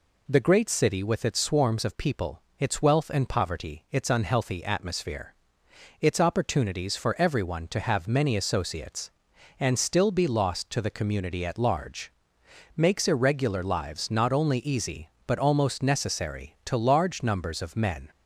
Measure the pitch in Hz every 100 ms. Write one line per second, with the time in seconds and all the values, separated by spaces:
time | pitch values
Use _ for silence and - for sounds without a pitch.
0 | _ _ - 135 139 196 226 - 113 95
1 | 101 113 120 - - 147 127 113 123 -
2 | 156 - 82 71 _ _ 135 - 151 156
3 | - 143 127 120 90 85 80 73 _ 135
4 | - 120 98 123 - 90 101 104 90 -
5 | - 71 - _ _ _ _ - - _
6 | 156 - 170 - - 151 104 87 92 -
7 | 120 - 175 135 87 85 82 117 117 104
8 | 87 131 147 104 - 107 87 80 - -
9 | - _ _ _ - _ 135 127 - 170
10 | 208 180 175 110 95 87 - - 101 -
11 | 104 104 90 87 87 101 120 82 64 -
12 | - _ _ _ _ - - - 165 202
13 | - 143 131 143 127 95 90 87 73 78
14 | - 113 123 135 156 127 147 131 87 80
15 | 78 _ - 123 143 143 139 - 131 139
16 | 92 - 82 67 67 _ - 127 117 143
17 | 180 - 120 98 82 80 85 110 107 76
18 | 67 _